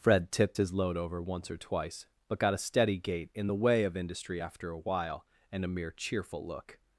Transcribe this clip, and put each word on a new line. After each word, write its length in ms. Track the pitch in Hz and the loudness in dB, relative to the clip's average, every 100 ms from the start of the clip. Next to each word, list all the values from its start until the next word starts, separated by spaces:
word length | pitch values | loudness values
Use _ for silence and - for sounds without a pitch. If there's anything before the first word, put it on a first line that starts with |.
Fred 300 | 117 98 85 | 8 6 6
tipped 260 | - 104 - | 2 2 4
his 140 | 98 | 0
load 260 | 92 92 85 | 2 0 0
over 240 | 85 87 | -4 -6
once 300 | 87 90 82 | -6 -6 -6
or 60 | 85 | -12
twice, 500 | - 90 78 - - _ _ | -4 -4 -4 -10 -18 _ _
but 100 | 107 | 0
got 140 | 104 | 2
a 140 | 95 - | 2 0
steady 300 | 127 110 95 | 2 4 2
gait 340 | 98 87 80 | -2 -4 -6
in 140 | 107 101 | -4 -2
the 80 | |
way 280 | 101 120 117 | 2 4 4
of 140 | 101 90 | 2 -2
industry 460 | 90 87 - 90 | -6 -8 -8 -6
after 300 | 87 - 87 | -6 -8 -10
a 80 | 82 | -8
while 460 | 85 92 85 82 _ _ _ | -2 -2 -2 -6 _ _ _
and 100 | 98 | -6
a 60 | 92 | -4
mere 240 | 90 82 | -4 -6
cheerful 520 | - - 110 85 76 | -8 -6 -4 -4 -10
look. 340 | 82 73 - - _ | -8 -10 -12 -20 _